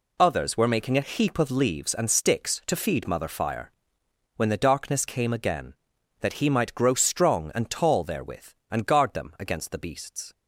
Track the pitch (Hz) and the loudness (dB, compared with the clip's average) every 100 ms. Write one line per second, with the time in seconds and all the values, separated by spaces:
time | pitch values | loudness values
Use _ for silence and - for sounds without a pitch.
0 | _ - 180 92 71 - 120 117 - 135 | _ 4 4 4 -2 2 2 2 2 -2
1 | 139 - 214 - 151 127 127 76 67 - | 0 0 0 2 -2 2 0 0 -6 -4
2 | 113 - - 135 - - - 170 - 143 | 0 2 2 0 -2 -6 -4 -4 0 -2
3 | - 85 78 - 76 62 60 _ _ _ | 0 -4 -4 -4 -4 -4 -12 _ _ _
4 | _ _ _ - 110 107 135 139 - 139 | _ _ _ -2 0 2 2 2 0 -4
5 | - - 117 117 101 78 65 - _ _ | -4 -2 -2 -2 -2 -4 -8 -20 _ _
6 | _ _ 101 - 147 131 117 - 123 131 | _ _ -6 0 2 2 0 2 2 4
7 | - - 175 101 78 117 113 - 170 117 | 0 4 2 2 -2 -4 -4 0 2 2
8 | 76 73 64 - - _ _ 110 107 151 | 0 -6 -8 -12 -16 _ _ -4 2 2
9 | 135 - 71 - 98 85 - 76 87 71 | 2 -2 -10 -12 -6 -6 -6 -8 -8 -10
10 | - - - _ | -12 -14 -14 _